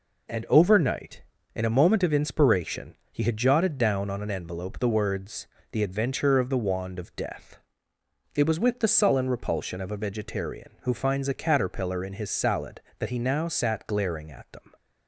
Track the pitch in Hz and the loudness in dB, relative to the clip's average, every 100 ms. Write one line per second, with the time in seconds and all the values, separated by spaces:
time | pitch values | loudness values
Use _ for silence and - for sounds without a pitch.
0 | _ _ - 113 - 135 175 208 131 78 | _ _ -8 -8 4 6 8 4 4 -2
1 | - - - _ _ - 113 117 170 208 | -8 -18 -20 _ _ -4 2 4 4 4
2 | 170 147 147 - 139 95 82 - 71 - | 2 2 0 4 4 4 0 -8 -10 -18
3 | _ - 110 107 123 147 180 135 113 98 | _ -2 -2 2 2 4 2 0 0 0
4 | 101 98 104 98 85 85 92 - 123 110 | -2 -4 -4 -6 -4 -6 -6 -2 0 2
5 | 104 98 92 - - _ _ 110 101 95 | 2 -2 -6 -12 -12 _ _ -2 -2 0
6 | 120 131 143 135 127 131 104 92 92 90 | -2 0 2 2 2 0 0 -2 -4 -8
7 | 87 - 87 - - - _ _ _ _ | -10 -8 -8 -8 -16 -20 _ _ _ _
8 | _ _ _ - 147 160 240 247 214 - | _ _ _ 0 0 2 0 2 2 4
9 | 202 135 127 123 - 80 - 92 95 104 | 4 2 0 -2 0 -2 -4 -6 -4 -4
10 | 104 107 - 107 82 58 - - 127 120 | -4 -4 -6 -6 -6 -8 -14 -6 -4 0
11 | 135 139 135 131 - 143 95 - 92 92 | 0 0 -2 -2 0 0 0 -2 -2 -2
12 | 95 98 104 - 120 92 69 - _ _ | -4 -6 -6 -2 0 0 -4 -12 _ _
13 | 113 123 120 147 165 - 117 110 - 104 | -4 -2 -2 -2 -2 -2 -2 -2 -2 -2
14 | 95 80 78 65 - - - _ _ _ | 0 -4 -8 -14 -16 -18 -20 _ _ _